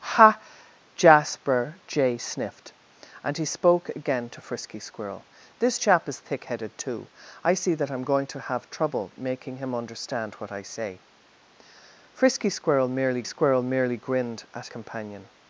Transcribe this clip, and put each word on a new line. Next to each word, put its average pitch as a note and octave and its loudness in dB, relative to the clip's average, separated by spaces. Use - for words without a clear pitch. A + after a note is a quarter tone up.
"Ha!" - 6
Jasper D3+ 4
Jay B2+ 2
sniffed. - -8
And C#3+ -4
he D#3+ -2
spoke F3 2
again B2+ -4
to - -16
Frisky - -10
Squirrel. G2+ -10
"This A#3+ 0
chap F3+ 4
is C#3 -8
thick - -6
headed, A2+ -6
too. G#2+ -8
I F3+ 4
see F#3 0
that C#3+ -2
I'm C3 -4
going C#3 2
to C#3 -12
have B2 -6
trouble C3 -2
making C3 -6
him C3 -4
understand A2+ -6
what G#2 -10
I G2+ -8
say." G2 -8
Frisky B3 2
Squirrel C#3 0
merely B2+ -2
Squirrel C3+ 2
merely B2+ 0
grinned A#2+ -4
at A#2+ -12
companion. G#2 -12